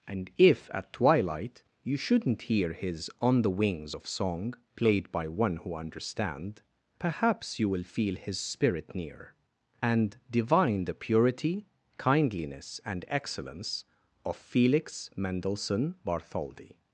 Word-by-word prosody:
And 95 -2 -7
if - - +8
at - - -6
twilight - - +3 0.2
you 135 +4 -1
shouldn't 145 - +2
hear 100 -8 +1
his 90 -2 -5
"On 125 +1 +5
the 110 - +2
Wings 90 -6 -1
of - - -11
Song," 95 +6 -3 0.2
played 110 -4 +3
by 85 -3 -2
one 90 0 0
who 85 -1 -7
understand, 80 +5 -6 0.4
perhaps 175 - 0
you 105 -3 +3
will 90 -2 -1
feel 95 +1 -2
his 100 0 -5
spirit - - -1
near, 80 -6 -9 0.5
and 115 -2 +2
divine 115 -4 +3
the - - -3
purity, 125 - +2 0.3
kindliness 100 - 0
and 95 -5 -6
excellence - - -4 0.4
of - - -3
Felix 130 +6 +2
Mendelssohn 100 - -2
Bartholdy. 85 0 -6
100 Hz, 130 wpm, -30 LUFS, 90-120 Hz, 0.5 s, if